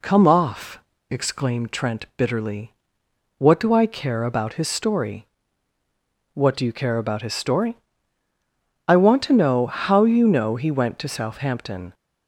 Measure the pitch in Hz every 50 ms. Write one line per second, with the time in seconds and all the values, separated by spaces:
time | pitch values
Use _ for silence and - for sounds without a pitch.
0 | - - 190 202 196 151 160 180 170 127 104 - - - - - _ _ _ _
1 | _ _ - 127 - - - - 143 127 120 120 117 113 - - - 123 113 107
2 | - _ _ - 123 113 120 113 110 107 104 104 107 - _ _ _ _ _ _
3 | _ _ _ _ _ _ _ _ 135 147 165 - - 220 226 226 226 220 - -
4 | - 135 117 113 117 120 117 110 107 110 - - 160 - - - - 220 214 175
5 | 117 104 101 101 - _ _ _ _ _ _ _ _ _ _ _ _ _ _ _
6 | _ _ _ _ _ _ _ 147 139 135 127 - 131 117 113 - 135 123 117 117
7 | 110 117 107 104 - 110 - - - - 123 170 226 233 233 _ _ _ _ _
8 | _ _ _ _ _ _ _ _ _ _ _ _ _ _ _ _ _ - 175 180
9 | 190 208 247 269 - - 285 233 165 139 127 123 123 143 - - - - 196 202
10 | 214 226 226 240 233 220 180 127 107 110 113 120 139 160 147 131 123 117 - -
11 | - 147 - - 113 110 104 - 139 139 123 120 _ - 101 90 90 87 - _
12 | _ _ _ _ _